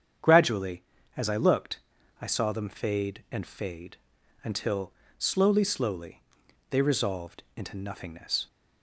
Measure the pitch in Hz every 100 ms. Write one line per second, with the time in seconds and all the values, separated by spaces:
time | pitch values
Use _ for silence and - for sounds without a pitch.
0 | _ _ - 165 160 104 95 90 _ _
1 | _ - 110 107 170 120 - - _ _
2 | _ _ 113 - 110 107 104 - 110 104
3 | 101 98 _ 113 90 - 98 85 87 -
4 | _ _ _ _ 113 101 117 101 95 _
5 | _ _ - 190 196 208 202 - 120 90
6 | 85 - _ _ _ _ _ 131 139 135
7 | 107 92 85 - _ - 98 101 98 98
8 | 90 82 - - - _ _ _